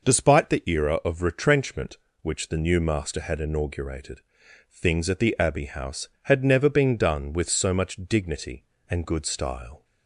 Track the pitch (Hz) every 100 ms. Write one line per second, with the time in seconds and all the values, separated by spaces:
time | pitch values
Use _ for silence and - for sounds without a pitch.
0 | - 131 - 139 - 139 - 80 73 80
1 | 85 82 87 - - 143 - - 64 -
2 | _ _ 80 76 - 80 82 87 82 73
3 | - - - 78 78 76 73 - 69 67
4 | - 65 _ _ _ - _ - 90 82
5 | 85 95 117 - 80 78 69 - 67 -
6 | - _ - 135 131 131 143 143 135 113
7 | 87 73 69 80 85 - 98 92 92 -
8 | 90 110 87 73 - 64 _ _ _ 87
9 | 82 80 - - 67 64 62 - _ _